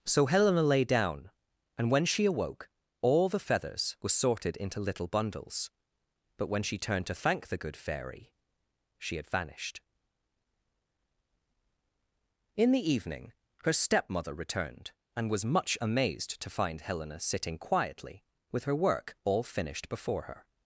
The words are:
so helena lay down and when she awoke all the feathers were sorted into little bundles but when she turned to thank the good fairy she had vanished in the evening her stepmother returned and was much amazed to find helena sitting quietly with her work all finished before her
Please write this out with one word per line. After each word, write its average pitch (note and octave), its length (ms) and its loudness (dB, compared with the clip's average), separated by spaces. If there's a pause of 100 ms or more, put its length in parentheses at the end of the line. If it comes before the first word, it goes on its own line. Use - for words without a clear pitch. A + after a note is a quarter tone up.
so C#3+ 200 4
helena F3+ 380 6
lay C#3 200 4
down F#2+ 460 2 (480)
and A#2 140 2
when C#3+ 140 4
she G#3 200 2
awoke A2 440 -2 (340)
all D#3+ 260 6
the G3+ 160 -2
feathers - 580 0
were - 140 2
sorted A2+ 400 2
into G2 220 -4
little G2 280 -2
bundles - 640 -2 (680)
but D#2+ 120 -2
when G2+ 140 0
she - 140 -4
turned F#2+ 300 0
to F#2 80 -4
thank - 320 -2
the F#2 100 -4
good D#2 200 -8
fairy C2+ 560 -8 (640)
she - 180 -6
had D2+ 120 -8
vanished - 540 -6 (2750)
in A#3+ 160 6
the A3 200 4
evening D#2+ 420 -2 (300)
her D#3+ 100 2
stepmother F2 600 0
returned D#2+ 580 -6 (240)
and A2+ 140 -2
was G#2+ 160 0
much C#3+ 360 0
amazed A2+ 600 -2
to - 80 -8
find E2 320 -2
helena D#2 380 -6
sitting - 400 -4
quietly - 640 -4 (280)
with B2 120 -2
her C#3+ 120 0
work D#3 480 0
all G2+ 200 2
finished - 440 -6
before A2 360 -4
her - 240 -14 (180)